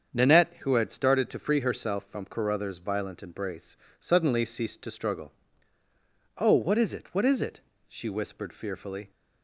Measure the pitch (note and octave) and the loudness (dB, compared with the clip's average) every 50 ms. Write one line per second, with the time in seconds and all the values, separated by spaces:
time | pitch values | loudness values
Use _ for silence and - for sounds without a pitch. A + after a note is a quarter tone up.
0 | _ _ - A#2+ B2+ C3+ D3+ E3+ E3+ - - - - C#3 C3 A#2 A2 G2 - - | _ _ 0 2 6 8 8 6 6 2 -6 -6 -2 2 2 2 2 0 -4 0
1 | - C3 C3+ C3 B2+ - - A2 - - D3 D3 A#2+ B2+ B2 - - A2+ G2+ G2+ | 2 2 2 2 0 -4 -6 -6 -2 0 0 0 0 0 -2 -2 -4 -4 -4 -4
2 | - _ - G#2 F#2+ - - A#2 G#2+ G#2 G#2 G2 G2+ G2 F#2 F2 F2 G2+ G2 G2+ | -6 _ -12 -12 -10 -8 -6 -4 -2 0 0 -2 -2 -6 -6 -6 -4 -2 -2 -2
3 | G2 F#2+ F2+ - G#2 F2 E2 - G2+ F#2+ E2+ D#2+ - - - _ _ - _ _ | -2 -4 -8 -10 -14 -12 -8 -6 -6 -6 -6 -8 -12 -16 -16 _ _ -20 _ _
4 | - - F3 F3+ D#3+ C#3+ A#2+ A#2 A#2 - - - A#2+ - - - - A2+ - - | 0 2 2 4 4 4 2 2 0 -2 -2 -4 -4 -4 -4 -8 -10 -10 -8 -4
5 | - G#2+ G2 E2 D#2 C#2+ _ _ _ _ _ _ _ _ _ _ _ _ _ _ | -4 -4 -4 -4 -8 -14 _ _ _ _ _ _ _ _ _ _ _ _ _ _
6 | _ _ _ _ _ _ _ - - A3+ E3+ B2 G#2+ C3 G#3 A3 A#3 D#3 A#2 E2+ | _ _ _ _ _ _ _ 0 4 4 4 4 4 2 2 2 2 0 -2 -8
7 | - - - F#3 G#3 C4 C#4 A#3 D3 F2 - - _ _ _ _ _ _ - - | -12 -4 -2 0 2 2 2 0 -2 -6 -6 -12 _ _ _ _ _ _ -14 -8
8 | - A2+ F#2+ G#2+ G#2 - - - G#2 F2+ - - - G#2 F#2+ - - G2+ F#2+ G2 | -6 -4 -2 -2 -4 -4 -4 -6 -8 -8 -8 -10 -8 -8 -8 -8 -8 -8 -8 -8
9 | G#2+ - _ _ _ _ _ _ | -10 -12 _ _ _ _ _ _